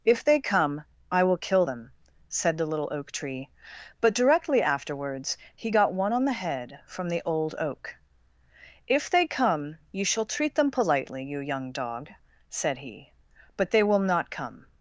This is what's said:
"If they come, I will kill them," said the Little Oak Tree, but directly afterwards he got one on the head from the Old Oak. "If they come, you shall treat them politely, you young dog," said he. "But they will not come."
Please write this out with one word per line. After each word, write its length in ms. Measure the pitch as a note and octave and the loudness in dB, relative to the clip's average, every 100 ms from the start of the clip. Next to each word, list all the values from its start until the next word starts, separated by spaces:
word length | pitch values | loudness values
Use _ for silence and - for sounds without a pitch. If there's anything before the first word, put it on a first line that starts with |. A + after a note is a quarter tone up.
"If 200 | - A#3 | 4 2
they 160 | - D4+ | 4 2
come, 440 | - G3 D3+ D3 - _ _ | 4 2 2 -2 -10 _ _
I 120 | F3+ | 2
will 140 | F#3 F3+ | 4 2
kill 300 | - F#3+ | 2 2
them," 260 | E3 A#2+ A#2+ - _ _ _ | 2 -2 -12 -20 _ _ _
said 280 | - E3+ D#3+ | -2 -2 0
the 100 | D#3 | -2
Little 200 | D#3 C#3+ | -2 -4
Oak 180 | D3 C#3+ | -6 -8
Tree, 400 | - C#3+ C3 C3 _ - - - _ | -10 -8 -8 -12 _ -20 -20 -20 _
but 140 | A3+ | 2
directly 480 | A3+ B3+ D#4+ - C4 | 4 4 4 4 2
afterwards 720 | - C#3 - C#3 C#3 C3+ C3+ - - _ | 2 -2 -4 -6 -4 -6 -8 -10 -12 _
he 160 | A3+ | -2
got 200 | G#3+ G3+ | 2 2
one 220 | F#3 G3+ | 0 -2
on 140 | A#3+ C#4 | 0 0
the 100 | A3 | -2
head 420 | F#3 C3+ B2 C3+ | -4 -6 -8 -16
from 240 | - - F3+ | -14 -8 -4
the 140 | E3+ | -4
Old 300 | - D#3+ D#3 - | -2 -2 -2 -4
Oak. 400 | D#3 - - - _ _ _ _ _ - - - - | -6 -6 -14 -18 _ _ _ _ _ -20 -20 -20 0
"If 220 | C#4 - | 0 4
they 180 | F4+ F4 | 2 2
come, 520 | - A#3+ D#3 D3 D#3 _ | 2 2 2 -4 -12 _
you 140 | F#3+ | -4
shall 220 | G3 A3+ A3 | -2 -2 -4
treat 280 | - D4 | -2 0
them 160 | - C#4+ | 2 0
politely, 540 | C4 G3 C#3+ - C3+ | 2 2 2 0 -10
you 140 | C3+ C#3+ | -6 -6
young 340 | C#3 C3+ C3 | -4 -6 -6
dog," 380 | C3 A#2+ A#2 D3+ - _ _ _ | -6 -6 -8 -12 -20 _ _ _
said 300 | - D#3 C3 | -4 -4 -4
he. 340 | C3+ C#3+ C#3+ _ _ _ - - | -10 -16 -20 _ _ _ -18 -4
"But 140 | F#3 | 2
they 120 | A3 | 4
will 180 | G#3 G3+ | 6 4
not 280 | F#3+ F3 - | 4 0 -2
come." 380 | - B2+ G#2 - _ | -8 -10 -12 -20 _